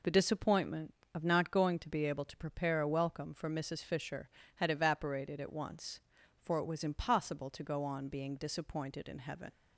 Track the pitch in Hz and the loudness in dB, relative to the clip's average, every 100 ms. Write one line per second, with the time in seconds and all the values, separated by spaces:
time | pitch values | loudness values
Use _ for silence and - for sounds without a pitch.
0 | 180 175 - 208 - 196 - 156 156 - | 6 6 6 2 4 4 2 -4 -6 -12
1 | _ 165 165 175 175 196 185 170 151 156 | _ -2 4 6 6 4 4 2 -2 0
2 | 147 143 143 - 160 - 170 160 147 160 | 0 0 -4 -8 -10 -2 2 2 2 2
3 | 170 - 147 151 160 156 151 160 - 160 | 2 -2 -10 -6 -4 -2 -2 -6 -2 -4
4 | - 135 - - - - 170 151 160 151 | -2 -8 -10 -20 -20 -4 0 4 4 4
5 | 147 139 139 147 139 151 143 160 - - | -2 -4 -4 -8 -6 -6 -6 -8 -12 -14
6 | _ _ - _ - 165 160 160 156 147 | _ _ -20 _ -2 -2 0 -4 -4 -4
7 | - 226 - 151 135 - 147 147 143 139 | 2 2 2 -8 -8 -10 -4 -2 -2 -4
8 | 139 139 135 139 151 - 160 156 135 143 | -6 -6 -6 -6 -4 -6 -6 -6 -6 -8
9 | 139 143 123 135 190 _ _ | -10 -10 -10 -10 -12 _ _